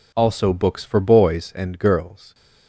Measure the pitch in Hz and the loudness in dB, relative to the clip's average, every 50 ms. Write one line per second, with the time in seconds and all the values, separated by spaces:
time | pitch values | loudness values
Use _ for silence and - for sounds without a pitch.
0 | _ _ _ 117 117 113 - - 110 98 90 90 104 92 - - - - - 104 | _ _ _ -2 0 0 0 -2 -2 -2 -2 0 -2 -4 -4 -6 -14 -4 -4 -4
1 | 95 101 113 113 98 82 80 85 - - _ - 95 92 90 87 - 104 95 78 | 2 4 4 6 6 4 0 -4 -10 -12 _ -10 -10 -10 -8 -2 0 0 0 0
2 | 90 90 98 _ - - _ _ _ _ _ _ _ | -4 -10 -20 _ -20 -20 _ _ _ _ _ _ _